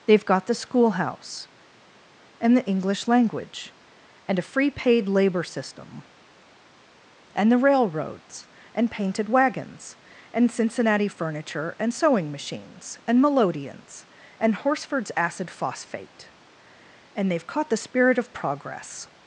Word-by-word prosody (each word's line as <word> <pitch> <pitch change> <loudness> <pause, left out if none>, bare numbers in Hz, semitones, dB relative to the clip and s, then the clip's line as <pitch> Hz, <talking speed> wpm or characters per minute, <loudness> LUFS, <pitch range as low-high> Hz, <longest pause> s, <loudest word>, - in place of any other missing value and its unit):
They've 215 -1 +7
got 185 -1 +2
the 235 - +2
schoolhouse, 230 -5 -1 0.9
and 235 +2 +6
the 255 - +1
English 195 +2 -2
language, 240 -3 0 0.5
and 195 -2 0
a - - 0
free 270 +9 0
paid 235 -6 +2
labor 195 -3 +2
system, 135 -4 -12 1.3
and 205 +5 +4
the 245 - +6
railroads, 210 - 0 0.3
and 225 +2 +1
painted 210 +1 -4
wagons, 260 +2 0 0.4
and 235 +1 +3
Cincinnati 225 -3 +1
furniture, 160 -2 -7
and 225 +2 -1
sewing 235 - +2
machines, 130 -8 -11
and 240 +2 +5
melodeons, 200 - 0 0.3
and 225 -2 +2
Horsford's 280 -5 -3
Acid 170 +2 -2
Phosphate; - - -10 0.9
and 195 -4 -1
they've 170 -1 -4
caught 305 -1 -4
the 225 - +2
spirit 255 +3 +2
of 245 0 -3
progress!" - - -8
215 Hz, 120 wpm, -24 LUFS, 185-245 Hz, 1.3 s, They've